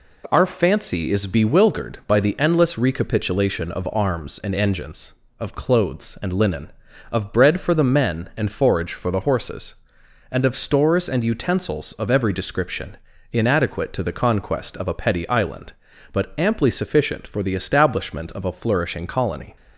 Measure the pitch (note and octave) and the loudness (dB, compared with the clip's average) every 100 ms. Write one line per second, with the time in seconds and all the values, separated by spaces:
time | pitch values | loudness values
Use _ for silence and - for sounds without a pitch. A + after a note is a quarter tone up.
0 | _ _ - C#3+ F#3 - F3 G#3 - F2 | _ _ 0 2 2 2 2 2 0 -2
1 | D2 G2 G2 A2 A2 D#3+ G#3+ - A#1+ - | 0 0 2 2 4 4 4 2 -8 -12
2 | - G#2 G2+ - D3+ E3+ E3+ - B2+ C3 | 0 2 2 0 0 4 2 4 0 0
3 | - A2 - F#2 G2+ - E2+ E2+ F2 G#2+ | 0 0 0 0 0 0 -6 -4 -4 0
4 | G2+ E2+ D2 - G2 F#2+ G2+ F2+ C#2+ - | 0 -2 -6 -8 -4 0 0 0 -6 -10
5 | - - _ _ G#2+ - - B2 F#2 C#2 | -12 -16 _ _ -10 -8 2 2 2 -4
6 | - - F#2+ F#2 G#2+ D#2 C#2 - - - | -12 -8 -4 2 2 0 -10 -18 -20 -20
7 | - A#2 G2+ A2+ C#3 F3 - E3 C3 C#3+ | -6 -4 0 4 6 4 0 2 4 2
8 | A#2 E2 F2+ - G#2 - C3 F2 E2 - | 0 -4 -8 -4 -6 2 2 2 -2 -4
9 | F2+ F#2 C#3+ B2+ - - - - _ _ | -4 -2 0 0 -2 -6 -10 -12 _ _
10 | - - - B2+ C3 - - C#3+ D3+ F3 | -20 -20 -4 0 2 0 2 4 4 2
11 | F3 B2+ A#2 A2+ - F#3 - D2+ - - | 0 0 0 -2 -2 -2 -2 -4 -6 -6
12 | G#2 C3+ A2+ F#2 - - F2 - - - | 0 2 2 0 -2 -2 -4 -6 -10 -14
13 | - - - A#2 A2+ D3+ C3 - E2+ - | -20 -20 -4 0 2 2 2 0 -4 -2
14 | F2+ - B2 G#2+ - - - - F#2+ F2 | -4 0 2 2 0 -4 -4 -6 -4 -2
15 | A#2+ F2+ E2+ A#2+ E2+ G1+ - - _ - | -2 -2 0 0 0 -6 -16 -20 _ -20
16 | - G2+ - - F3+ A3 C3 - G#2 D3+ | -4 -4 -2 0 0 2 2 2 2 2
17 | - - - G#2 F#2+ F#2 - C#3+ D3+ - | 2 -6 -8 -4 -2 -2 0 2 4 2
18 | - D2+ E2 G#2+ A2 - A#2 F#2+ E2+ E2+ | -6 -8 -8 -6 -6 -4 0 0 0 -6
19 | E2+ - A#2 D2+ - - - | -4 -2 -2 -4 -12 -20 -20